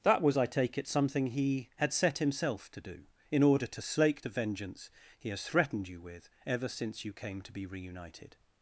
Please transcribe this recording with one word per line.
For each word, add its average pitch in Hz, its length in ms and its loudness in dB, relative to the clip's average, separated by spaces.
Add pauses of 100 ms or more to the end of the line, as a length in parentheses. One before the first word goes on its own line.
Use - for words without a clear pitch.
That 214 180 6
was, 147 140 6
I 131 100 4
take 127 320 0
it, 139 100 -4
something 139 400 2
he. 135 480 0
had 147 180 0
set 165 240 2
himself 139 540 0
to - 100 -12
do, 85 240 -12 (240)
in 143 140 6
order 139 240 6
to - 140 -10
slake 156 420 2
the 127 80 -6
vengeance 101 600 -4 (280)
he 117 120 -8
has 101 160 -6
threatened 117 440 0
you 87 100 -12
with 87 300 -16 (160)
ever 123 220 -2
since 110 360 -6
you 104 80 -6
came 98 300 -8
to 95 100 -16
be 98 140 -8
reunited. 90 720 -12 (260)